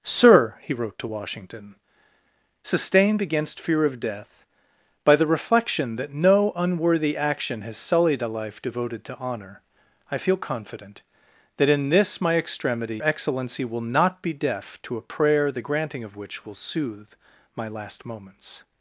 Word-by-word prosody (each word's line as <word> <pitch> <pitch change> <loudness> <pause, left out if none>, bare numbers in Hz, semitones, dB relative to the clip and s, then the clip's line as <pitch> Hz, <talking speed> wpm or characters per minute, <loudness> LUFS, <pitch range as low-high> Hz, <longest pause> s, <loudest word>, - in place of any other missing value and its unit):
"Sir," 220 - +8
he - - -5
wrote 115 -5 -7
to - - -5
Washington, 105 -1 -10 0.9
"sustained 200 +3 +5
against 155 -5 -2
fear 155 -2 0
of 130 -5 -1
death 105 -2 -9 0.6
by 150 - +8
the 160 +2 +4
reflection 160 - 0
that 140 +2 -7
no 195 +6 +4
unworthy 170 -3 0
action 145 -6 -2
has 110 0 -9
sullied 170 -6 +2
a 120 - -2
life 110 -1 -8
devoted 120 -1 -6
to - - -9
honor, 115 -7 -9 0.5
I - - -3
feel 190 0 0
confident 105 - -10 0.6
that 140 0 +4
in 140 -1 +2
this 195 +3 +4
my 165 -1 +2
extremity, 115 -8 -1
Excellency 130 -4 -1
will 120 -1 -6
not 170 +11 +1
be 170 - -3
deaf 140 - -5
to 120 - -6
a 110 - -8
prayer 150 +1 +1
the 125 -3 -7
granting 150 -3 -4
of 105 -1 -15
which 100 +1 -10
will 105 - -12
soothe 110 - -3 0.4
my 115 -1 -6
last 105 -1 -8
moments. 100 -4 -10
135 Hz, 155 wpm, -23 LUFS, 110-160 Hz, 0.9 s, Sir